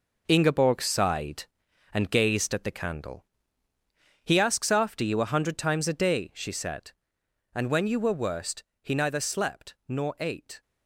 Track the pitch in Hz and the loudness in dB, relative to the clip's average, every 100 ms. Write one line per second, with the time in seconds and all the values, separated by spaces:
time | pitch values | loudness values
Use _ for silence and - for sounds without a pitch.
0 | _ _ - 165 156 139 131 120 - - | _ _ 4 6 6 6 4 4 -2 2
1 | 95 80 73 73 - _ _ _ _ 104 | 2 0 -4 -10 -16 _ _ _ _ -4
2 | 101 120 110 107 - 104 - - 87 78 | 2 2 4 2 -2 -4 -6 -6 -8 -8
3 | 69 64 _ _ _ _ _ _ _ _ | -10 -16 _ _ _ _ _ _ _ _
4 | _ _ - 170 220 - - 214 220 - | _ _ 2 4 4 0 2 2 2 -2
5 | 110 107 113 151 156 156 160 156 160 156 | 0 2 2 0 0 -2 -2 0 -2 0
6 | 185 143 85 - - - 95 73 - _ | 0 0 -4 -10 -8 -6 -6 -8 -12 _
7 | _ _ _ _ _ 120 123 156 208 233 | _ _ _ _ _ -6 0 0 0 0
8 | 220 170 110 85 90 - _ _ - 139 | 0 0 -2 -2 -8 -12 _ _ -4 0
9 | 147 147 - - 175 - - _ - 135 | 0 -2 -4 -2 -4 -6 -20 _ -6 -4
10 | 147 - 165 98 - - _ _ | -4 -4 -6 -6 -12 -20 _ _